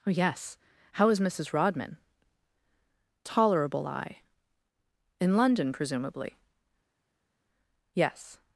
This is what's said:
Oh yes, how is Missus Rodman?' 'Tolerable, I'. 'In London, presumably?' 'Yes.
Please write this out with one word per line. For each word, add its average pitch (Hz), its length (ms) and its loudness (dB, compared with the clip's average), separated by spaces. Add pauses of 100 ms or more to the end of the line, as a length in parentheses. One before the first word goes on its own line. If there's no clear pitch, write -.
Oh 202 40 0
yes, 175 460 -2 (360)
how 208 160 4
is 208 120 2
Missus 180 320 -4
Rodman?' 156 440 0 (1300)
'Tolerable, 151 640 0
I'. 139 380 -10 (960)
'In 185 180 2
London, 226 360 2
presumably?' 135 680 -6 (1600)
'Yes. - 460 -2 (160)